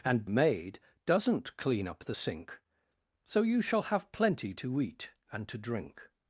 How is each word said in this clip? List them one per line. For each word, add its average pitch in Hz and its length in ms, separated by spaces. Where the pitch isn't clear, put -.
And 123 240
Maid, 101 500
doesn't 202 500
clean 107 320
up - 160
the - 120
sink, - 460
So - 180
you 226 200
shall 220 200
have - 300
plenty 156 420
to 131 260
eat - 320
and 107 160
to 117 100
drink. 107 520